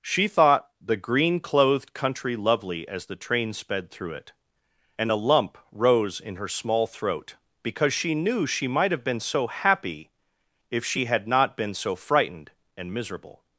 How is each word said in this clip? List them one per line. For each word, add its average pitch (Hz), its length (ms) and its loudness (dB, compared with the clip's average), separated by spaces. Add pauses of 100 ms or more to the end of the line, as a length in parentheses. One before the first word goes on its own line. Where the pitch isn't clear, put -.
She - 260 0
thought 151 420 6 (120)
the 110 160 0
green 151 420 0
clothed 139 540 2
country 131 420 -4
lovely 101 520 0
as 92 180 -8
the 95 100 -10
train 113 380 -2
sped 98 380 -6
through 85 220 -8
it, - 180 -14 (680)
and 113 140 -2
a 110 60 2
lump 113 420 2 (140)
rose 113 480 2
in 95 160 -10
her 95 120 -8
small 113 380 -2
throat 92 500 -6 (260)
because 131 300 0
she 165 220 -2
knew 185 320 0
she - 220 -4
might 165 240 0
have 131 120 -4
been 123 160 -2
so 127 280 -2
happy 90 600 -2 (600)
if 117 160 -2
she 131 200 -2
had 113 220 -2
not 127 300 2
been 104 160 -4
so 92 220 -4
frightened 87 560 0 (260)
and 90 160 -8
miserable. 104 480 -10 (160)